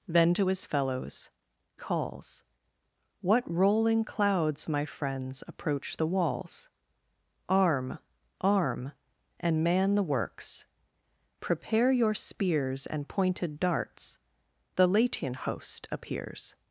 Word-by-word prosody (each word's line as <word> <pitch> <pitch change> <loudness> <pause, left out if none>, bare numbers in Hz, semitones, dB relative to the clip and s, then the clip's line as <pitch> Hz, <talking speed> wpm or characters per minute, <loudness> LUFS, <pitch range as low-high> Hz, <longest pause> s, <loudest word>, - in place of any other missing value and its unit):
Then 170 0 +5
to 195 0 +3
his 190 0 +1
fellows 130 - -2 0.5
calls: - - -5 0.8
"What 220 +7 +4
rolling 220 +5 +4
clouds, 170 -9 0
my 145 -1 +1
friends, 135 -3 -5
approach 145 -3 -4
the 160 - +1
walls? 190 - -2 0.8
Arm! 165 -9 +2 0.4
arm! 170 -10 +2 0.5
and 160 -2 +1
man 190 +4 +3
the 205 - +3
works! 145 -7 -3 0.7
prepare 235 +4 +2
your 235 -4 +3
spears 145 -10 0
And 150 -2 -5
pointed 180 -5 -1
darts! 180 -2 -2 0.6
the 185 0 +6
Latian 200 - +2
host - - -4
appears." - - -7
175 Hz, 105 wpm, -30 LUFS, 145-200 Hz, 0.8 s, the